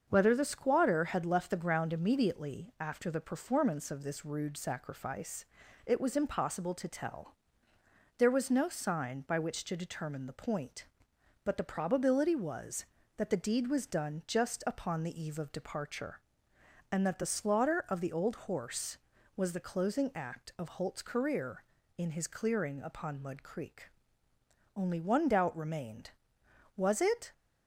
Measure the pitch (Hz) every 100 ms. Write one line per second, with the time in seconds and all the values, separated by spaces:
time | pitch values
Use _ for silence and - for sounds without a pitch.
0 | _ 196 202 247 285 - - 294 320 160
1 | 165 185 170 180 - 180 170 160 160 165
2 | 180 269 208 - 147 127 180 _ 156 147
3 | 170 156 - 165 - 269 269 147 - 143
4 | 143 147 147 147 151 147 - 127 - -
5 | 117 170 - - - - - - - 240
6 | 254 294 294 - 147 - 175 180 - -
7 | 131 - - _ _ _ _ _ _ _
8 | _ - 247 262 247 254 294 - - 165
9 | 123 135 135 165 160 - - 170 175 -
10 | 156 139 127 - - 202 123 - - _
11 | _ _ _ _ - - - - 156 262
12 | 262 262 311 320 165 120 113 - - _
13 | _ - 214 196 208 240 240 285 - 165
14 | 151 151 - - 349 - - - 190 165
15 | 160 - 156 151 143 151 - 156 147 -
16 | - - _ _ _ _ - - _ 190
17 | 190 175 170 - 208 208 262 349 - 185
18 | 170 160 208 220 - 165 120 - - -
19 | _ _ _ - 185 175 - 185 190 240
20 | 269 170 127 131 - - 170 - 180 -
21 | - 240 285 240 127 - _ _ _ -
22 | 175 156 165 - 220 226 143 139 156 -
23 | 156 139 135 135 - - 147 - - _
24 | _ _ _ _ _ _ _ 202 185 170
25 | 170 262 320 202 175 165 156 160 117 110
26 | - _ _ _ _ - _ - 190 214
27 | 370 466 - _ _ _